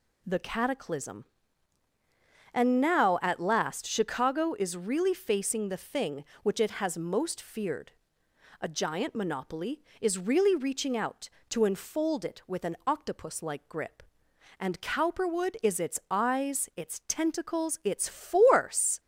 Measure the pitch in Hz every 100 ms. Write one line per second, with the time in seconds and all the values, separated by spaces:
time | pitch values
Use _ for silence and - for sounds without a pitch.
0 | _ _ - 180 - 226 247 262 - 156
1 | 127 101 - _ _ _ _ _ _ _
2 | _ _ _ _ - 240 247 254 294 349
3 | 208 175 180 165 175 220 143 - - -
4 | 214 - 254 269 330 285 185 175 180 285
5 | 381 359 - 202 196 220 202 185 - 285
6 | 180 143 - - 208 196 214 - 190 170
7 | 170 208 330 - - - 196 135 - _
8 | _ _ _ _ - - 185 151 180 160
9 | 302 226 185 139 - 160 190 302 _ -
10 | 220 190 185 294 403 349 269 262 277 233
11 | 170 - - _ _ 233 214 196 - 311
12 | 311 294 165 - - 180 175 170 - 302
13 | - - 160 - 160 147 _ 156 127 -
14 | - _ _ _ - - 190 175 - 254
15 | 330 339 370 339 370 - 214 180 160 -
16 | _ 190 240 262 277 269 - - 160 -
17 | - - 320 320 - 330 320 - 202 175
18 | - - - 359 494 - - - - -